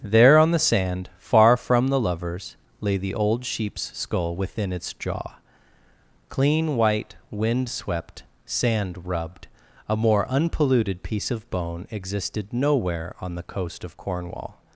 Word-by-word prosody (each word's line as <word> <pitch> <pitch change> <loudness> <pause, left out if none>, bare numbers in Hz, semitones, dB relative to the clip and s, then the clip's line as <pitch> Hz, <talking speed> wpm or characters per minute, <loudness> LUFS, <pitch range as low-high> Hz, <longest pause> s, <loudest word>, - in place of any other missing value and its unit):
There 115 +8 +9
on 160 +1 +6
the 170 - +3
sand 95 -11 +1
far 110 +5 +7
from 125 +1 +2
the 135 0 +2
lovers 90 -4 -4 0.3
lay 100 -2 +1
the 95 0 -4
old 110 +4 0
sheep's 110 -4 -3
skull 85 -1 -2
within 95 +1 -3
its 90 - -5
jaw. - - -6 0.9
Clean, 150 +2 +2
white, 110 -2 +1
wind 115 +4 -1
swept, 85 -8 -6 0.2
sand 100 -7 -1
rubbed, 85 -1 -5 0.4
a 110 - +1
more 110 -2 +3
unpolluted 130 - +1
piece 105 -3 -3
of 115 -4 -5
bone 85 0 -4
existed 100 +1 -5
nowhere 120 - 0
on 90 -1 -6
the 85 - -7
coast 90 -1 -7
of - - -11
Cornwall. 90 -2 -7
105 Hz, 140 wpm, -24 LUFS, 90-120 Hz, 0.9 s, There